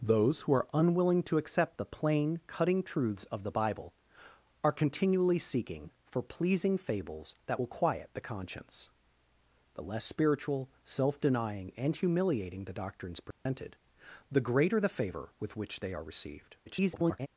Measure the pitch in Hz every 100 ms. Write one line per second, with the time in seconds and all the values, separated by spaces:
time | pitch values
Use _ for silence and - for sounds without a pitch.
0 | 107 110 113 160 - 131 - 151 170 175
1 | 180 180 170 156 156 - 160 - 208 -
2 | 156 151 147 165 - - 170 185 - 170
3 | 117 98 - 107 98 110 107 101 78 _
4 | _ - - - _ _ 151 - 151 -
5 | 190 185 180 180 - - - 82 73 _
6 | _ 127 - - 175 190 196 190 - 104
7 | 82 78 78 - - 123 123 - 165 87
8 | 78 - - 104 92 - - - - _
9 | _ _ _ _ _ _ _ - 80 110
10 | - - 156 147 - 139 131 _ - -
11 | 135 - 147 123 113 104 92 - 135 156
12 | 180 170 190 127 92 95 95 92 95 -
13 | 92 85 - - 131 131 - - _ _
14 | - - _ 139 120 123 175 226 190 -
15 | 101 80 69 _ 107 107 101 - 95 85
16 | 78 - 78 76 - - - - 190 -
17 | 170 - 135